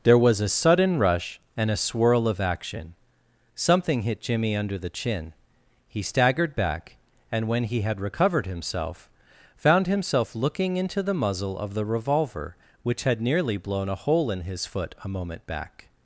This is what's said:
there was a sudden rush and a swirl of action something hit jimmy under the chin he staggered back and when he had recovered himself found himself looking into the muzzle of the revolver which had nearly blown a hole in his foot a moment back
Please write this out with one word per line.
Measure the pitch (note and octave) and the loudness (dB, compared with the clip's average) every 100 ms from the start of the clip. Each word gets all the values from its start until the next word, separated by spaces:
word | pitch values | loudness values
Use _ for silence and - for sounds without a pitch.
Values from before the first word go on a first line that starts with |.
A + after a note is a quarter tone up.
there | A#2 A#2+ | 8 6
was | A#2+ G#2 | 6 4
a | G#2 | 0
sudden | - D#3+ F3 F#3+ E3+ | 2 4 4 2 2
rush | F#2+ F2 - - _ | 2 2 -4 -16 _
and | - A2 | -4 -2
a | G#2 | 0
swirl | - A2+ A#2 A#2+ A2+ | -2 2 4 4 2
of | F#2+ | 0
action | F#2 E2+ - - E2 - _ _ _ _ _ | -2 -2 -6 -12 -12 -18 _ _ _ _ _
something | - - F3+ F3 B2+ | -4 2 2 2 -2
hit | G#2+ G#2+ | 0 -4
jimmy | - A#2 A2 | -2 0 0
under | G#2 G#2 G2 | -2 -2 -4
the | F2 | -6
chin | - B2 F#2+ D#2+ - _ _ _ _ _ | -6 -4 -4 -6 -14 _ _ _ _ _
he | A2 | -8
staggered | F#2+ - B2 C3+ E3 | -2 4 4 4 -2
back | C#3 F2 D#2 - - _ _ _ | 0 -2 -2 -8 -20 _ _ _
and | A2+ A2 | -4 0
when | A#2+ | -2
he | A#2 A#2 | 0 -2
had | G#2 G2+ | -2 -2
recovered | G2 - F#3+ E3+ | -6 0 2 2
himself | F#2 F2 - F#2 D#2+ E2 - _ _ - - | -2 -6 -6 -4 -4 -8 -20 _ _ -20 -20
found | _ D3 F3+ | _ 2 4
himself | F3+ G3+ - C3+ A2+ | 2 -2 0 0 0
looking | A2+ C#3 - F#3 F#3 | -2 -2 -2 -2 -2
into | F#3 - | -2 -2
the | F#3+ | -2
muzzle | F#3 G#2+ F#2+ G2 F#2+ | 0 0 0 -4 -4
of | G#2 | -4
the | G#2 | -4
revolver | G#2+ A2+ A#2 D3 D3 D#2 D#2 - _ _ | -2 -2 0 0 0 -4 -10 -12 _ _
which | A#2+ A#2+ | -4 -2
had | C3+ A2 | 0 0
nearly | A#2 E3 C#3+ G2+ | 0 0 0 -4
blown | G2 G2 G2 | -2 -2 -2
a | |
hole | G2 - E3 C3+ | -4 0 2 2
in | F#2 | -4
his | F2 F#2 | -6 -8
foot | - G2+ E2+ - | -6 -6 -6 -8
a | G2 | -8
moment | F#2+ F2 D#2+ | -6 -6 -8
back | - D#2 D2+ - - _ | -8 -8 -8 -16 -20 _